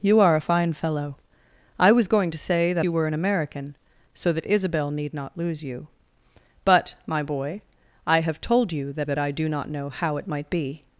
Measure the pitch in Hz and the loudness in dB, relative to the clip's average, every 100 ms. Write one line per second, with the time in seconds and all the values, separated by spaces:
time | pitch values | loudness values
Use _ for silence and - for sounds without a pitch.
0 | 196 214 185 156 - 175 170 156 160 151 | 4 6 6 4 2 2 2 -2 -4 -4
1 | 143 139 _ _ _ _ _ - 185 240 | -6 -10 _ _ _ _ _ 2 4 6
2 | 202 214 180 156 - 170 170 175 170 165 | 4 2 0 -4 -2 0 2 2 0 0
3 | 156 156 185 196 147 143 139 - _ _ | 0 0 0 -2 -4 -8 -12 -14 _ _
4 | _ - 175 156 - 202 185 156 143 147 | _ -4 -2 -2 0 0 0 -2 -2 -4
5 | 147 151 139 - 170 156 151 123 151 _ | -4 -6 -8 -6 -4 -4 -8 -10 -12 _
6 | _ _ _ _ _ _ - 185 - - | _ _ _ _ _ _ 4 4 4 -14
7 | - 156 147 143 139 202 _ _ _ _ | -4 -4 -2 -4 -4 -8 _ _ _ _
8 | - 165 165 151 - 240 214 156 139 147 | 2 2 2 -4 0 2 2 -2 -4 -4
9 | 143 147 143 143 156 147 - 147 139 - | -2 -2 -2 -2 -2 -2 -4 -6 -6 -4
10 | 160 147 - 147 147 170 139 156 _ | -2 -2 -4 -6 -2 -2 -2 -8 _